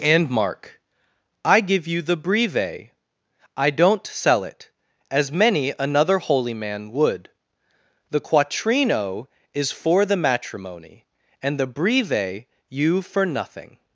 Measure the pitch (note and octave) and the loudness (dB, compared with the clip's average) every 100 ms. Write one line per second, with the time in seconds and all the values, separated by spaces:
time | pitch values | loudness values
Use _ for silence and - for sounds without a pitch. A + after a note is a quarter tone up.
0 | D3+ E3 D3+ A#2+ G2 - - - _ _ | 4 2 2 0 0 -4 -16 -20 _ _
1 | _ _ _ _ D3+ G#3 F#3 F#3+ D#3 E3+ | _ _ _ _ 2 2 4 -2 0 -4
2 | D#3 E3+ E3+ G#3+ A#3 B2+ F#2 B2 A2 _ | -2 -2 0 0 0 0 -2 -6 -14 _
3 | _ _ _ _ _ - D3 C#3 F3 G#3 | _ _ _ _ _ -2 -2 4 4 4
4 | - - D#3+ A#2 F#2 - - _ _ _ | -4 -2 2 2 0 -14 -20 _ _ _
5 | _ C#3+ C#3 D#3 A3+ F3 C3+ - C#3 C#3+ | _ -2 -2 2 2 2 -2 -4 0 2
6 | D#3+ F#3+ - C3+ A#2+ A2+ G#2 G#2 G#2+ A#2+ | 2 0 2 0 0 -6 -6 -8 -6 0
7 | D3 F#2 F2+ _ _ _ _ _ _ _ | 0 0 -10 _ _ _ _ _ _ _
8 | _ D3+ - D3+ C#3+ - G#3+ C4 C4 B2 | _ -6 2 2 2 -2 -2 0 0 0
9 | G2 G2 C3 _ _ C#3+ C#3 - D#3+ F3+ | -2 -8 -12 _ _ -6 -6 -4 2 2
10 | G3+ G3 D3+ B2 - G#2 F#2+ F2 D#2+ G2+ | 2 2 2 0 -4 -12 -12 -14 -18 -20
11 | _ _ _ _ C#3 C#3+ C3 B2 F#3+ C4 | _ _ _ _ -6 -4 -4 -2 0 0
12 | G3 A#2 F#2+ G2 A#2+ _ _ C3+ D#3 F#3 | 0 -2 -2 -8 -14 _ _ -2 0 0
13 | F#3 G3 F#3+ B2+ F#2+ - - - _ | -2 -2 -2 -2 -6 -12 -18 -20 _